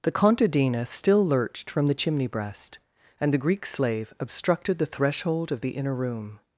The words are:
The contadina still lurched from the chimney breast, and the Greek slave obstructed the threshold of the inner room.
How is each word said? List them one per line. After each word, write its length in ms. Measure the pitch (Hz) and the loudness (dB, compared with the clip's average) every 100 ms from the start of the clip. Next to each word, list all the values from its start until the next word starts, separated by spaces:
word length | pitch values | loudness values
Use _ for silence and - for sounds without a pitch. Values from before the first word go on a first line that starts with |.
The 80 | - | -2
contadina 760 | - 208 233 208 143 135 120 117 | 4 4 6 4 4 2 0 -4
still 400 | - - 208 185 | -2 4 4 4
lurched 420 | 135 117 - - | 2 0 -8 -6
from 180 | - 143 | 0 2
the 80 | |
chimney 340 | 139 170 151 127 | 2 0 0 -2
breast, 500 | 113 104 104 - - _ _ _ _ | -4 -6 -10 -14 -14 _ _ _ _
and 140 | 143 | 0
the 40 | 139 | 2
Greek 280 | 143 196 | 0 -2
slave 480 | - - 127 110 110 - | -4 -2 0 0 -6 -10
obstructed 580 | 131 - - 170 - 170 | -8 -4 0 0 0 -2
the 80 | 151 | -2
threshold 640 | - 139 147 175 160 165 | 0 0 0 -4 -4 -4
of 80 | 123 | -4
the 120 | 131 | -4
inner 220 | 123 139 | -4 -4
room. 460 | 127 127 113 104 104 _ | -2 -4 -4 -10 -14 _